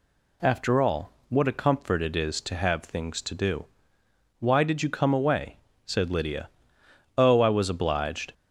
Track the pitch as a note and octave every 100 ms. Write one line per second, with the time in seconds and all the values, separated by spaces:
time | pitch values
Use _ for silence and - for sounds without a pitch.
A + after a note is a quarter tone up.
0 | _ _ _ _ C3+ B2 - B2+ B2+ D#2
1 | F#2+ _ _ B2+ C3+ - C#3+ C#3 - F2
2 | D#2+ D#2+ D#2 - - E2+ F#2 E2 - E2+
3 | E2 - - F2 G2 D#2+ - _ _ _
4 | _ _ _ _ A#2 C3+ D#3 D3+ D3+ -
5 | C#3 C3+ C#3+ A#2 - - _ _ - -
6 | F2 F2 D#2 C#2+ - _ _ _ _ -
7 | _ - B2+ A#2+ A2+ G#2 F#2+ F2 E2 D2
8 | D2+ D#2+ - _ _